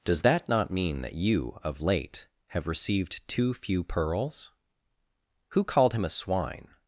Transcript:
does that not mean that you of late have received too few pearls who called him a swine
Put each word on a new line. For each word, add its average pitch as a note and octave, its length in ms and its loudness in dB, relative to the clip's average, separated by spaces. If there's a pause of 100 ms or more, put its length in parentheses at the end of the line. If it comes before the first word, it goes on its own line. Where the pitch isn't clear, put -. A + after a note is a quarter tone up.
does E2+ 200 2
that D3+ 260 4
not A2 240 2
mean F2 300 -2
that A1 120 -8
you E2+ 500 0
of D2 180 -6
late E2 460 -2 (200)
have E2 200 -4
received F#2 600 -2
too B2 260 0
few F#2 300 -2
pearls F2 680 -2 (960)
who G3 140 2
called B2+ 300 4
him G#2+ 100 0
a D#2 60 0
swine - 600 -2 (180)